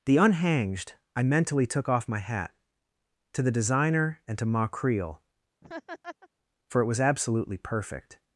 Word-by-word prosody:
The 135 +1 +7
unhanged, 160 - +3 0.2
I 125 - -1
mentally 145 -1 +3
took 135 +2 -2
off 120 -2 +1
my 105 -2 -3
hat 105 -2 -5 0.8
to - - -1
the 130 -1 +2
designer 155 +7 +1
and 110 -4 -7
to 115 - -3
Ma 110 0 +1
Creel, 100 - -3 1.5
for 125 - +3
it - - +2
was 115 +2 -1
absolutely 115 -7 +1
perfect. 110 +2 -8
125 Hz, 145 wpm, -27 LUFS, 110-145 Hz, 1.5 s, The